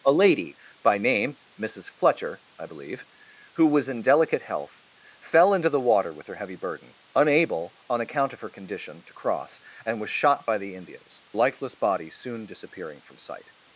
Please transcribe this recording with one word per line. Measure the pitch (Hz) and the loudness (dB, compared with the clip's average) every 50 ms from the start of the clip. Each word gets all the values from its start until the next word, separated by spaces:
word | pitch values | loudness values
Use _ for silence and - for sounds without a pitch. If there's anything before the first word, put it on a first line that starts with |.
| _ | _
A | 135 | 4
lady | 143 165 202 202 156 101 87 71 - - - - - _ | 4 6 6 6 4 2 -2 -10 -12 -20 -20 -20 -20 _
(by | - 113 104 | 2 2 2
name | 101 101 123 131 101 110 143 147 _ _ _ _ | 4 2 0 2 2 0 -2 -6 _ _ _ _
Missus | - 107 107 - 101 - | -8 -8 -8 -6 -10 -12
Fletcher, | - - - 185 165 156 - 90 76 - - _ _ _ | -14 -6 2 2 2 2 2 -6 -8 -8 -10 _ _ _
I | - 80 | -16 -14
believe), | 78 82 73 69 73 110 - - _ _ _ - - - - - - _ | -14 -14 -14 -10 -10 -10 -12 -12 _ _ _ -20 -20 -20 -20 -20 -12 _
who | - 165 | 2 4
was | 156 147 147 123 | 4 4 2 0
in | 131 127 117 | 0 -6 -2
delicate | 104 127 139 160 160 - 156 131 | 4 4 4 4 4 2 0 -4
health, | - - 98 73 73 - - - _ _ _ _ - - - _ | -4 -6 -6 -6 -6 -8 -14 -20 _ _ _ _ -20 -20 -20 _
fell | - - - 165 175 202 202 | -10 4 6 6 6 8 4
into | 185 160 160 | 2 2 2
the | 143 139 | 0 2
water | 123 123 110 98 - 85 | 4 4 4 4 4 0
with | 78 76 - | -6 -10 -12
her | - 92 | -14 -10
heavy | 87 104 95 92 | -10 -8 -10 -8
burden, | 82 - 92 80 - - 60 - - - _ _ | -8 -6 -6 -6 -8 -12 -20 -20 -20 -20 _ _
unable, | 131 147 156 143 160 170 110 90 80 85 - _ _ _ | 2 4 4 4 2 2 0 -2 -4 -4 -8 _ _ _
on | - 123 117 | -4 -4 -4
account | 117 107 - 147 139 131 131 | -4 -4 -2 -2 -2 -2 -4
of | - | -10
her | 117 98 | -12 -14
condition, | - 104 98 92 101 85 - 92 76 82 - | -12 -14 -10 -10 -8 -8 -8 -12 -14 -18 -20
to | - - | -20 -20
cross, | - - 123 95 73 67 - - - - - - - - | -6 -2 -2 -2 -2 -4 -10 -14 -16 -16 -18 -20 -10 -6
and | 113 117 107 | -6 -4 -4
was | 107 101 | -6 -6
shot | - - - 147 143 - - | -2 2 2 2 2 2 0
by | 117 110 | -4 -2
the | 101 98 98 92 | -2 -4 -8 -10
Indians, | 92 87 78 67 - - - - - _ _ | -12 -14 -16 -18 -20 -18 -20 -20 -20 _ _
lifeless | - 104 120 135 131 - 135 123 - | 0 2 2 2 0 -4 -10 -10 -6
body | _ - 107 95 87 82 80 | _ 0 0 0 0 -4 -10
soon | - - - 127 120 113 110 | -12 -12 -10 -10 -10 -10 -10
disappearing | 95 92 - - - - 95 87 80 73 69 | -12 -12 -12 -12 -12 -12 -10 -10 -10 -12 -14
from | - - 67 64 | -20 -20 -16 -14
sight. | - - - 50 - - - _ _ _ - | -12 -12 -12 -14 -16 -20 -20 _ _ _ -20